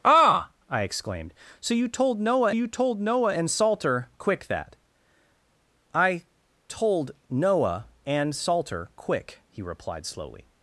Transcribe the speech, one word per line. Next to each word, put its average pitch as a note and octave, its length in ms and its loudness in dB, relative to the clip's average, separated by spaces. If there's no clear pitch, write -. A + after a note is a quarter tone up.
"Ah!" C4+ 460 6
I A#2 140 -2
exclaimed. F#2 500 -6
"So - 160 -2
you A#3+ 120 2
told B3 320 0
Noah A3+ 340 2
you A#3 120 0
told A#3+ 340 -2
Noah A3 360 0
and E3 140 0
Salter D#3 600 0
Quick - 300 -2
that?" E2 260 -4
"I F3 300 2
told F3 460 -2
Noah B2+ 560 0
and D3 300 -2
Salter D3 640 -4
Quick," - 520 -6
he - 140 -12
replied E2+ 420 -10
slowly. B1+ 440 -14